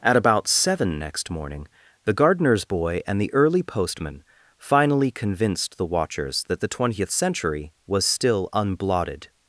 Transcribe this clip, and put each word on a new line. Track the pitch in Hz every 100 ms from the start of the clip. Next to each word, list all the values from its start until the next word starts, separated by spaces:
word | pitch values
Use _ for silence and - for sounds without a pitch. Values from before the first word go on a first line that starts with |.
At | 120 123
about | 117 107 -
seven | - 185 185 104 76
next | 76 - -
morning | 82 73 73 73 _ _ _
the | -
gardener's | 101 151 185 151 107
boy | - 90 82 87 -
and | 101
the | 104
early | 135 151 180
postman | 175 110 90 - 78 71 _ _ _ _
finally | - 143 147 143 135
convinced | - 104 92 107 87 - -
the | 87
watchers | 85 78 - 69 - -
that | 90
the | 107
Twentieth | - 123 104 95
Century | - 185 175 82 76 73 _ -
was | 98 -
still | - 127 104 90
unblotted. | 107 101 92 98 90 80 71 - _